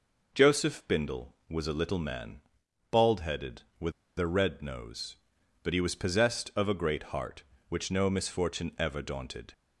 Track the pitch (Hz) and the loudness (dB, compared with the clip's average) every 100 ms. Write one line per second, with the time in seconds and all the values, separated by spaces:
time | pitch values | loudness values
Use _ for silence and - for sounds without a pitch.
0 | _ _ _ - 143 147 156 - - 85 | _ _ _ 6 6 8 -2 -4 -2 0
1 | 69 64 62 _ _ 80 78 76 82 92 | 0 -6 -10 _ _ -4 -2 -2 0 0
2 | 76 64 57 - _ _ _ _ _ 113 | -2 -6 -10 -16 _ _ _ _ _ 6
3 | 113 104 80 71 67 58 - _ 82 - | 6 4 -2 -4 -6 -10 -20 _ -4 -4
4 | _ - 85 92 95 69 71 64 57 58 | _ -4 0 2 2 -2 -8 -8 -10 -12
5 | - - _ _ _ _ 85 87 87 - | -12 -14 _ _ _ _ 0 2 0 0
6 | 95 90 117 - - - 101 92 82 76 | 0 2 2 2 -4 -2 0 0 0 -2
7 | - 71 60 - - - _ 85 - 95 | -4 -8 -8 -12 -20 -20 _ -6 -2 2
8 | 95 95 - - 87 - 82 - 80 71 | 2 2 -2 -2 -2 -2 -8 -2 -2 -2
9 | 71 67 65 64 55 - _ _ | -6 -8 -8 -12 -16 -20 _ _